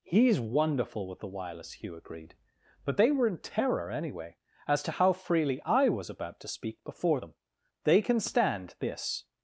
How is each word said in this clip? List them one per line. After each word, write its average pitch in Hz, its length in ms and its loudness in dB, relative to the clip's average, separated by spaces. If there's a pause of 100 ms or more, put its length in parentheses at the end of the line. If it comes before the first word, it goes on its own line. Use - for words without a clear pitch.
"He's 220 360 4
wonderful 120 680 0
with 92 120 -8
the 107 80 -8
wireless," 90 460 -8
Hugh 90 220 -8
agreed. 82 400 -12 (500)
"But 135 120 -2
they 240 140 4
were 262 160 2
in 196 120 -2
terror, 120 520 -2
anyway, 104 460 -6 (300)
as 147 160 0
to - 80 -2
how 185 220 2
freely 156 500 0
I 247 260 2
was 104 220 -2
about 85 300 -8
to - 80 -12
speak - 360 -8
before 156 360 0
them. 87 160 -8 (500)
They 175 180 6
can 240 200 2
stand 120 600 0
this. - 460 -6 (180)